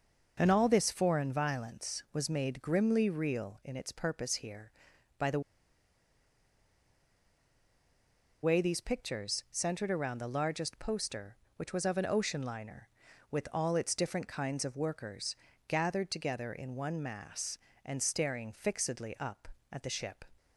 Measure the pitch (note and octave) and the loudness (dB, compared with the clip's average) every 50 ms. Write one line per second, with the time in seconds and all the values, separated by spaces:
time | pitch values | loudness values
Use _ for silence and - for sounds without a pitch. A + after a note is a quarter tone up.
0 | _ _ _ _ _ _ _ - E3+ F#3 F#3+ G#3 A3+ A#3+ A#3 G3+ - - - - | _ _ _ _ _ _ _ 4 6 8 8 8 8 8 6 6 6 2 0 2
1 | F#3 F3+ E3 D3+ C#3 C3+ B2+ D3 D3 D3 C#3 B2+ A2+ A#2 - - - - - - | 4 4 4 4 2 2 0 2 2 2 0 -2 -4 -8 -10 -10 -8 -8 -8 -8
2 | - _ - D3+ C#3+ D#3 D#3 D3 C3+ C3+ B2+ - - D3 D#3+ F#3+ G#3+ A3 A3+ A3+ | -10 _ -4 -2 -2 0 0 0 0 0 -2 -4 -2 2 4 4 6 6 6 6
3 | A3 G#3 E3 D#3 D#3+ D3+ C3 A#2 G#2 G2 G#2+ - _ C#3+ B2+ C3 - - - - | 4 4 2 2 0 2 2 0 -2 -4 -8 -12 _ -8 -8 -8 -8 -10 -8 -2
4 | - E3 D#3 - C3 - - - - A2+ G2+ G#2 A2 A2 _ _ - - _ _ | -2 -2 -2 -2 -2 -2 -2 -4 -4 -10 -12 -12 -14 -18 _ _ -20 -20 _ _
5 | _ _ _ _ C#3+ C#3 C3+ D3 C#3 _ _ _ _ _ _ _ _ _ _ _ | _ _ _ _ -2 0 0 0 -2 _ _ _ _ _ _ _ _ _ _ _
6 | _ _ _ _ _ _ _ _ _ _ _ _ _ _ _ _ _ _ _ _ | _ _ _ _ _ _ _ _ _ _ _ _ _ _ _ _ _ _ _ _
7 | _ _ _ _ _ _ _ _ _ _ _ _ _ _ _ _ _ _ _ _ | _ _ _ _ _ _ _ _ _ _ _ _ _ _ _ _ _ _ _ _
8 | _ _ _ _ _ _ _ _ - E3 E3 F3 F3 F3+ E3+ - _ - B3 B3+ | _ _ _ _ _ _ _ _ 4 4 6 6 6 4 0 0 _ -2 -2 -2
9 | - - B2+ G#2+ - G2+ - - - _ - - - F3 F3+ F3+ G#3 G3 F#3+ D#3+ | -2 -6 -4 -4 -2 -4 -4 -4 -6 _ -4 -2 0 0 0 0 0 0 0 0
10 | C#3+ B2+ A#2+ A#2 A#2+ A#2+ B2+ C#3+ D3+ D#3+ D#3 - E3 - - _ - A3 A3 G3+ | 0 -2 -2 -4 -4 -2 0 0 0 0 0 -2 -4 -6 -6 _ -2 -2 -2 -2
11 | - - - A2 G2+ G2+ A2+ _ _ _ _ - E3 - - F3+ F3 F#3 F3+ F#3 | -2 -4 -6 -8 -8 -12 -18 _ _ _ _ -10 -8 -4 -2 0 0 2 0 2
12 | F#3+ - G3 G#3+ G#3 - - D3 C3+ B2 A2+ A2+ G#2+ G#2+ - - - _ _ _ | 0 2 2 2 2 0 -2 -2 -2 -2 -4 -6 -8 -10 -14 -16 -18 _ _ _
13 | _ - - - - _ - D3 - - - D#3+ D#3+ E3 E3+ E3+ C3+ - - - | _ -20 -20 -20 -10 _ -4 -2 -2 -2 -2 0 2 2 2 2 2 0 0 0
14 | E3+ - - F3+ - - - - C#3 C3+ C#3 C#3 D3 C3+ B2 C3+ D3+ D#3+ D3+ - | 0 0 0 -6 -6 -6 -4 -4 -2 -2 -2 -2 -4 -4 -2 -2 -2 -2 -2 -4
15 | B2 G#2+ G2 G2+ - - - _ - - _ _ _ - - D#3 E3 F3 F3+ G3 | -10 -10 -10 -8 -8 -8 -8 _ -16 -20 _ _ _ 0 0 2 2 2 2 0
16 | F#3+ - - E3 - D3 B2+ A#2+ A#2+ A#2 A2+ - C3 C3 B2 B2+ C#3 D3+ E3+ D#3+ | -2 -2 -4 -4 -2 -2 -2 -2 -4 -6 -6 -6 -8 -6 -6 -4 -4 -2 -2 -2
17 | D3 C3 A2 G2+ - - - - - - - - _ _ _ _ _ - C#3 C3+ | -4 -4 -6 -8 -12 -12 -8 -6 -6 -6 -8 -10 _ _ _ _ _ -6 -2 0
18 | - - - - D#3 C#3+ C3 A#2+ A2+ A2 G#2+ - - - - - - - B2 - | 0 0 2 2 0 0 0 -4 -6 -8 -10 -2 -2 -2 0 0 -2 -2 -2 -4
19 | A2+ A2 - - D3 A#2+ G2+ _ - - - _ _ _ - C3+ - B2+ - - | -6 -8 -6 -4 -6 -6 -6 _ -14 -16 -16 _ _ _ -12 -8 -6 -4 -4 -4
20 | - G2 - _ - - - _ _ _ _ | -4 -6 -8 _ -20 -20 -20 _ _ _ _